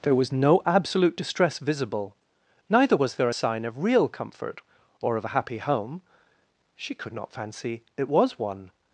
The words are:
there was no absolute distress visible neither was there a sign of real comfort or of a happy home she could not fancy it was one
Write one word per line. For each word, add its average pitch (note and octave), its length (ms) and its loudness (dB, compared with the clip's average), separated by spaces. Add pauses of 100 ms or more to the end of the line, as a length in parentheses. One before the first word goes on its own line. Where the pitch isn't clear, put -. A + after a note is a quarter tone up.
there C#3+ 120 4
was B2+ 160 2
no C#3 340 4
absolute F3 500 2
distress - 440 -2
visible A#2 560 -4 (540)
neither A#3 280 4
was C3+ 200 0
there B2 140 2
a A#2+ 60 0
sign A2+ 340 -2
of A#2 180 -6
real G#3+ 260 4
comfort - 520 -10 (400)
or A#2 160 0
of A2 80 -4
a A2 40 -6
happy B2 300 -4
home C3 420 -4 (760)
she - 200 -12
could - 180 -12
not A2 200 -10
fancy A#2 500 -8 (140)
it C3 120 -2
was G3 300 2
one G2 320 -6 (240)